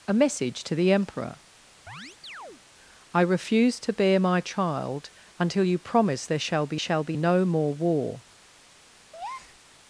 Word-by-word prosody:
"A 200 - +1
Message 225 - +1
to - - -5
the 175 +4 +3
Emperor: 195 0 -2 1.7
I 175 - +4
refuse 225 +7 +2
to 230 - -3
bear 190 -2 +3
my 180 -1 +2
child 165 -6 -5 0.3
until 175 +2 +1
you 180 -1 +1
promise 205 - 0
there 155 -1 -2
shall 150 +1 -1
be 155 +1 -5
shall 155 0 -1
be 155 +1 -6
no 175 +4 +2
more 155 -4 0
war." 160 +1 -2
175 Hz, 135 wpm, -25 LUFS, 155-195 Hz, 1.7 s, I